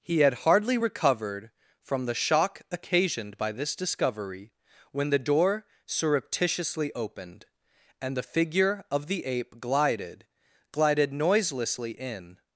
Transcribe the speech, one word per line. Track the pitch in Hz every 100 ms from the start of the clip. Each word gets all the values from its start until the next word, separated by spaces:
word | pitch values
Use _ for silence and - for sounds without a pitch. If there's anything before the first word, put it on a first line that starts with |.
"He | - 170
had | 143 123
hardly | 160 196 214 247
recovered | 226 - 151 113 104 101 110 _ _ _
from | - 131 123
the |
shock | 117 - 156 185 - -
occasioned | 175 - 175 185 - 104 98
by | 107
this | 107 147 -
discovery | 180 - 139 107 98 95 104 _ _ - _
when | 139 143
the | 143
door | 131 147 185 214 _ _ -
surreptitiously | - 160 143 - - 175 - 165 160 147
opened, | 123 107 - 90 95 - _ _ _ _ _
and | 131 135
the |
figure | - 165 165 170 190 202 -
of | 143 147
the | 190
ape | 135 127 117 117
glided | 120 139 147 113 90 92 - _ _ _ _
glided | 151 151 147 143
noiselessly | 143 160 208 180 131 117 - 117
in. | 110 131 104 87 90 _